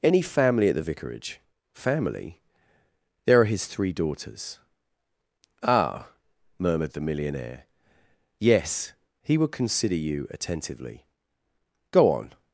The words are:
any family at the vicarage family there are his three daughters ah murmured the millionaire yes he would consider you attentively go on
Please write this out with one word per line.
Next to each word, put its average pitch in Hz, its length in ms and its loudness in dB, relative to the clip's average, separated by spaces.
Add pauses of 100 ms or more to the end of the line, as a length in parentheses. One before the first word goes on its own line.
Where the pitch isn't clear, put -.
any 180 180 6
family 123 480 2
at 69 60 2
the 73 60 -2
vicarage 69 600 -8 (340)
family 85 680 -4 (840)
there 123 160 8
are 107 40 4
his 107 220 -4
three 95 240 -2
daughters - 680 -6 (1000)
ah 92 480 0 (480)
murmured 82 360 -2
the 73 80 -8
millionaire 71 640 -6 (760)
yes - 540 0 (280)
he 156 160 0
would 156 140 0
consider 113 440 -2
you 76 340 -4
attentively 64 760 -10 (840)
go 135 200 6
on 60 220 -6 (200)